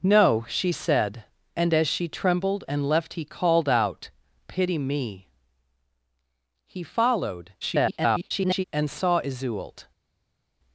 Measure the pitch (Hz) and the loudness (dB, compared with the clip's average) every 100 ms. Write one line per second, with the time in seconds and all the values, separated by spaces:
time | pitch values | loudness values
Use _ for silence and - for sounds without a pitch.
0 | 185 214 170 113 113 - 180 - - 135 | 4 6 6 4 -2 -4 -2 -2 0 0
1 | 104 117 - _ _ - 170 160 156 - | 0 -6 -18 _ _ -2 2 2 2 -2
2 | 170 - 185 175 196 196 - 143 143 156 | -6 -2 0 2 0 -4 -4 -2 2 0
3 | - - 151 - 175 165 143 120 104 - | 0 -10 -10 -2 2 2 4 2 2 -2
4 | - _ _ _ - - 180 165 135 143 | -18 _ _ _ -10 -2 0 0 -2 -2
5 | 120 98 - _ _ _ _ _ _ _ | -4 -8 -16 _ _ _ _ _ _ _
6 | _ _ _ _ _ _ _ 185 170 - | _ _ _ _ _ _ _ -10 -6 0
7 | 240 226 117 90 87 - - 143 131 - | 2 2 -2 -4 -12 -12 -2 0 0 2
8 | 117 110 - - 185 185 185 151 151 - | 2 2 -2 -2 0 0 -2 -2 -4 -2
9 | 180 175 139 127 127 107 80 - - _ | 0 0 -2 -4 -4 -4 -8 -14 -20 _
10 | _ _ _ _ _ _ _ | _ _ _ _ _ _ _